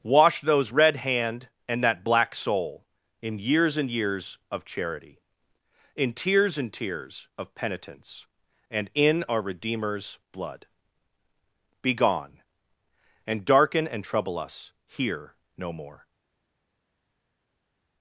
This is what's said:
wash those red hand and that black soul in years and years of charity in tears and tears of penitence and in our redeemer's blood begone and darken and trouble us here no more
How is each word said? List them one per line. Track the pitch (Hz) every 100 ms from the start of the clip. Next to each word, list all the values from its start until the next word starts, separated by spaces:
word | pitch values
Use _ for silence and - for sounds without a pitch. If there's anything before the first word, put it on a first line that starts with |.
wash | - 139 165 -
those | 143 147 113
red | 127 156 143
hand | 135 123 117 120 - _ -
and | 120
that | 120 95
black | 107 117 113
soul | - - 101 82 71 _ _ _ _
in | 113 110
years | 107 156 165 143
and | 135
years | 117 104 95 - - _
of | 98
charity | - - 87 76 73 71 _ _ _ _ _ _ _ -
in | 131
tears | 117 185 196 202 151
and | 120
tears | - 104 82 67 - - -
of | 92
penitence | - 113 92 - 69 - - - _ _ _ _
and | 113 101
in | 147 147 160
our | - 113
redeemer's | 98 87 113 113 107 104 - - _
blood | 95 82 65 - _ _ _ _ _ _ _ _ _ _ _
begone | 131 123 113 85 71 69 _ _ _ _ _ _ _ _ -
and | 110
darken | 95 139 151 165 156
and | 113
trouble | - 110 95 87
us | 76 - - _ _
here | - 120 78 76 _ _ -
no | 90
more | 80 73 71 _ _ _ _ _ _ _ _ _ _ _ _ _ _ _ _ _ _ _ _